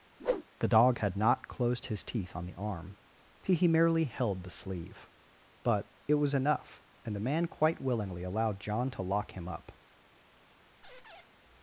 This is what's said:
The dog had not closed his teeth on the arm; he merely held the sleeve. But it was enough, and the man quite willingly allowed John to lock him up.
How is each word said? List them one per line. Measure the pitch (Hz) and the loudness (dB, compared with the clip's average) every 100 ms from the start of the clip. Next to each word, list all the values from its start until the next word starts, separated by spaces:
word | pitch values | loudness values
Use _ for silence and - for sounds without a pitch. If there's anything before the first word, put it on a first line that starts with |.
| _ - - - - _ | _ -8 -4 -4 -6 _
The | |
dog | 101 113 123 120 | 4 6 6 4
had | 101 | 0
not | 95 110 131 - | 2 2 2 -2
closed | - 120 123 - | -2 0 0 -4
his | 110 | -6
teeth | - 113 90 | -2 -4 -4
on | 90 90 | -6 -8
the | |
arm; | - 104 87 85 98 - - - - | -6 -4 -4 -8 -16 -20 -20 -20 -8
he | - 170 175 | 0 2 4
merely | 160 165 165 | 4 4 2
held | 147 - 117 95 | -2 0 0 0
the | 90 | -6
sleeve. | - 95 92 82 - - - - _ - _ | -8 -6 -6 -6 -12 -20 -20 -20 _ -20 _
But | 120 104 - - - | 0 0 -2 -12 0
it | |
was | 147 147 | 2 4
enough, | 139 135 147 - - - - | 2 2 0 -4 -20 -20 -12
and | - | -6
the | 104 | -2
man | 113 156 | 0 0
quite | 170 - 151 - | -2 2 2 2
willingly | 135 117 101 87 | 0 0 -2 -4
allowed | 90 101 113 98 | -2 0 0 -2
John | - 107 127 | -2 -2 -2
to | - | -2
lock | 92 101 101 | 0 0 -2
him | 95 85 | -8 -8
up. | 85 - - - - - - _ _ - - - _ - 508 855 698 - _ - - | -8 -10 -20 -20 -20 -20 -20 _ _ -20 -20 -20 _ -20 -18 -18 -20 -20 _ -20 -20